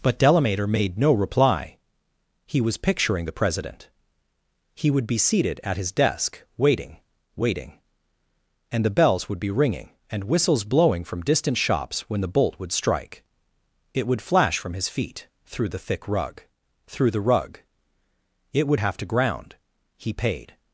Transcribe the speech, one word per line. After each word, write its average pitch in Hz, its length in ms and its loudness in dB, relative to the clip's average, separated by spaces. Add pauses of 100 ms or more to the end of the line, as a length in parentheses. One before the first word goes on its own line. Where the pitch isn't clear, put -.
But 127 160 0
Delamater 127 500 4
made 104 300 0
no 139 160 4
reply. 101 640 2 (680)
He 139 160 0
was 113 160 0
picturing 98 480 -2
the 80 60 -6
President. - 580 -4 (840)
He - 160 0
would 139 160 2
be 113 140 0
seated 113 440 0
at 95 140 -4
his 95 140 -6
desk, - 520 0 (140)
waiting, 117 400 0 (380)
waiting... 87 440 -4 (920)
and 113 120 0
the 107 60 2
bells 104 400 2
would 95 100 -4
be 98 120 -4
ringing 104 400 -2 (220)
and 101 120 -6
whistles 131 400 0
blowing 113 400 2
from 87 180 -8
distant 139 340 0
shops - 520 -2
when 104 120 -2
the 95 60 -2
bolt 98 320 0
would 90 120 -8
strike... - 520 -4 (680)
It 120 140 -2
would 123 140 0
flash 160 360 2
from - 160 -8
his 92 160 -6
feet... - 380 -8 (180)
through 110 240 -4
the 90 100 -8
thick - 280 -6
rug... 95 340 -4 (460)
through 123 240 0
the 104 100 -2
rug... 101 380 0 (960)
It 143 140 2
would 143 140 2
have 101 180 -2
to - 80 -6
ground. 110 500 -2 (420)
He 110 160 -6
paid 82 420 -4 (180)